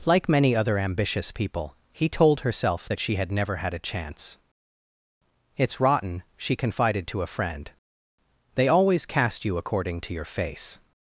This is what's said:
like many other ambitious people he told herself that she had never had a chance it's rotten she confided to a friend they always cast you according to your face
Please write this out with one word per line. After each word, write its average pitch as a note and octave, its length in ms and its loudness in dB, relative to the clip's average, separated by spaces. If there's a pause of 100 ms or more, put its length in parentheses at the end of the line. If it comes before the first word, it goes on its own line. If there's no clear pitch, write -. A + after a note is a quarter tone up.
like F3+ 220 4
many C#3 280 4
other G#2+ 240 2
ambitious F#2+ 520 0
people E2+ 440 -4 (160)
he D#3+ 180 0
told D3+ 320 4
herself A2 480 -2
that - 140 -4
she A2 160 0
had F#2 160 -2
never G2+ 240 0
had F2 180 -4
a E2+ 60 -6
chance - 580 -6 (1160)
it's - 240 0
rotten A2+ 420 2 (140)
she - 200 -2
confided G#2+ 520 0
to G2 140 -4
a E2+ 40 0
friend E2 460 -6 (800)
they C3 140 2
always F3+ 380 4
cast - 380 0
you F#2 140 0
according F2+ 440 -2
to - 120 -8
your D#2+ 100 -6
face - 560 -4 (220)